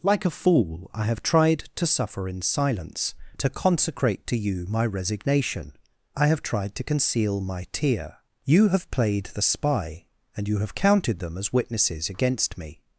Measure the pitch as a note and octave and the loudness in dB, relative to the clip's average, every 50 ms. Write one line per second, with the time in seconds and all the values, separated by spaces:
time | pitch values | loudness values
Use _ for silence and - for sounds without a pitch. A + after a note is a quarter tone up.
0 | - F#3+ G#3 G3+ - F3 - - - F3+ F3+ C3+ G2 E2 D#2+ F2+ F2+ - - G#2+ | 2 2 0 2 0 -4 -4 2 4 6 6 6 4 2 -2 -10 -12 -10 -6 -2
1 | A2 A2 A#2 - - - - D#3+ D#3 D#3+ D#3+ D3+ - - _ - F3 D#3 - - | 0 0 -2 -2 0 2 4 4 6 4 2 0 -4 -12 _ -4 -2 -2 0 -2
2 | A#2 - - G2 F#2+ F#2+ F#2 F#2 - - - - C#3+ C#3+ A#2+ F2+ D#2+ - - - | -2 -4 -4 -6 -4 -4 -4 -4 -4 -2 0 2 2 2 0 -2 -4 -8 -8 -6
3 | - - - - - - - - - C3 - - - F#3+ F3+ - - - - - | -6 -6 -6 -10 -16 -16 -8 -2 -2 -2 -2 2 2 2 4 4 0 -2 -2 0
4 | - A#2 G2+ - _ - B2+ A#2 G2+ G2+ F#2+ F2+ F2 F#2 A2 A2+ A#2 A#2 F#2+ F#2+ | 0 0 0 0 _ -4 -2 0 0 -2 -2 -2 -2 -2 0 0 0 0 -2 -4
5 | F#2 G2 G#2+ G2 - C#3 C#3+ C#3+ B2+ - - - D2+ D2 - - _ _ _ _ | -4 -4 -4 -2 0 2 2 2 0 -2 -6 -6 -8 -10 -14 -20 _ _ _ _
6 | _ _ _ C#3 D3 D3 D#3+ - - - - G#2 G2 G2+ - - C3 - D3 C#3+ | _ _ _ 0 2 2 2 0 -2 -4 -2 -2 -2 -4 -6 -8 -4 -2 -2 -2
7 | - - - A#2 G#2+ G#2 G2+ G2 F#2+ F#2 F#2 F2+ F2+ _ - - D3+ C#3+ A#2+ F2+ | -2 0 0 0 0 0 0 -2 -2 -4 -4 -6 -8 _ -6 -2 0 0 0 0
8 | D#2 D#2 - _ _ _ _ _ _ B2+ D3+ F#3+ A3 G3 F3 F#3 - _ - - | -4 -10 -14 _ _ _ _ _ _ 4 6 6 6 6 4 0 0 _ 0 2
9 | A#2 G#2+ G2+ G2+ G2 - - G#2 - - - - - D3 C#3+ G#2+ E2 D#2+ D#2 E2+ | 2 2 2 0 -2 -4 -6 -4 -2 -2 -2 0 0 0 0 0 -2 -4 -10 -14
10 | _ _ _ _ _ _ _ - G2+ G2+ G#2 G2+ G#2+ G2+ - - - G3+ G#3 G#3 | _ _ _ _ _ _ _ -6 -2 -2 0 0 -2 -4 -2 2 4 6 6 4
11 | - - G2+ E2 F2+ E2 E2 F2+ G#2 - - B2+ A#2 _ A#2 A2 - - E2+ D#2+ | 2 0 -2 -2 -4 -6 -6 -6 -4 0 0 0 0 _ -2 -2 -2 -2 -2 -4
12 | D#2+ - F#2 - B2+ B2+ C3 A#2+ - - - - E2 D2+ D2 _ _ _ _ | -6 -6 -2 0 0 0 2 0 -2 -4 -4 -8 -10 -10 -12 _ _ _ _